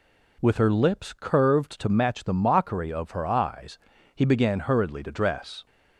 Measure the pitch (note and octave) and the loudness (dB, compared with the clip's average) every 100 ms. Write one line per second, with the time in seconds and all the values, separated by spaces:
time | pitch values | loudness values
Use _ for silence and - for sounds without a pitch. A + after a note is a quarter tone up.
0 | _ _ _ _ A#2 A2 A2 G#2+ C#3+ G3+ | _ _ _ _ 0 4 2 4 2 0
1 | - - - D3+ C3+ C#3+ D3 - C#3+ G#2 | -10 -14 0 2 4 2 0 -6 0 2
2 | B2 - - F#2 G#2+ E3+ - F#2+ E2 D#2+ | 2 -2 -4 0 2 2 0 -6 -4 -6
3 | E2+ F#2+ E2 B2 E2+ - C2 - _ _ | -6 -6 -2 -2 -2 -6 -20 -20 _ _
4 | _ - C3+ B2 A#2 G2 E2+ B2+ F#2 C#2+ | _ -2 2 4 2 0 0 0 0 -6
5 | C#2 D2+ G#2 C#2+ - - - _ _ | -10 -2 -2 -2 -10 -20 -20 _ _